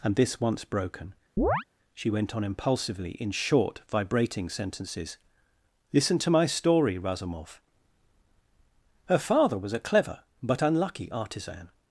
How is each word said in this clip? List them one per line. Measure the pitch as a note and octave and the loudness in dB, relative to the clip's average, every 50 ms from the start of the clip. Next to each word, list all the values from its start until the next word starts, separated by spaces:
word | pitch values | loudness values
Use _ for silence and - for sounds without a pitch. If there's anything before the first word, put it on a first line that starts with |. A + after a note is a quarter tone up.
| - | 0
And | A2 G2+ | 2 4
this | A#2 B2+ - - - | 4 2 2 2 -2
once | A#2+ A2+ A2 - - | 0 0 0 -2 -6
broken, | _ - G2+ F#2 F2 - - F2 F#2+ - _ _ _ _ G3+ C#4+ A#4 F5+ - - _ _ _ _ _ _ | _ -4 -4 -4 -4 -8 -12 -16 -16 -18 _ _ _ _ 0 2 2 2 0 -4 _ _ _ _ _ _
she | - - A2+ | -4 -2 -2
went | G#2 G#2+ G#2+ - - | 0 0 -2 -2 -2
on | A2+ G#2 | -4 -4
impulsively | G2+ F#2+ - - C3 C3 - - - G2+ F#2+ F#2 F2 | -4 -4 -2 0 0 0 0 -2 -8 -8 -8 -8 -10
in | - - A#2+ G2+ | -8 -6 -6 -4
short, | G2 - - - D#3+ C3 G2+ E2+ - - - _ | -4 -4 0 4 4 4 4 2 -4 -12 -12 _
vibrating | - G#2+ G#2 F#2 B2 A#2+ A#2 A2+ - G#2+ F2+ E2+ | -2 -2 -2 0 2 0 2 0 -2 -6 -6 -6
sentences | - - G#2 F#2+ - - G2 - - F2+ E2+ E2 - _ _ _ _ _ _ _ _ _ _ _ _ _ _ _ | -6 -6 -6 -6 -6 -8 -10 -10 -8 -8 -10 -10 -12 _ _ _ _ _ _ _ _ _ _ _ _ _ _ _
"Listen | - C#3+ - - F#3 D#3 | 2 2 4 4 0 2
to | - F3 | 4 4
my | E3 D#3+ E3+ | 4 4 4
story, | C#3 - - - E3+ E3+ E3 D3+ A2 F#2 | 4 0 0 4 4 6 6 4 2 0
Razumov!" | F2+ F2+ F#2+ F#2 F2+ G2 F2+ F2 D#2+ D#2+ - - - _ _ _ _ _ _ _ _ _ _ _ _ _ _ _ _ _ _ _ _ _ _ _ _ _ _ _ _ _ | -2 -4 -4 -4 -4 -6 -8 -8 -8 -10 -14 -18 -20 _ _ _ _ _ _ _ _ _ _ _ _ _ _ _ _ _ _ _ _ _ _ _ _ _ _ _ _ _
Her | - F3+ | 0 0
father | E3 - - A3 D4+ D#4 A3 A#2+ | 2 2 2 4 4 4 4 2
was | F#2+ F#2+ G2+ A2 | -2 -4 -4 -4
a | A#2 | -4
clever | - - G#3 G#3+ D3+ C3 - - _ _ _ _ - | -2 2 2 2 2 2 -8 -14 _ _ _ _ 0
but | A2+ B2+ - | 0 2 2
unlucky | D#3+ D3+ D#3+ D#3+ F#3+ F3+ - - F#2 - | 2 2 2 2 0 -2 -4 -10 -10 -6
artisan. | F2+ F2+ F2+ - - G#2+ - - F2 E2+ E2+ F2 _ _ _ _ | -6 -6 -6 -6 -8 -12 -10 -10 -12 -12 -16 -18 _ _ _ _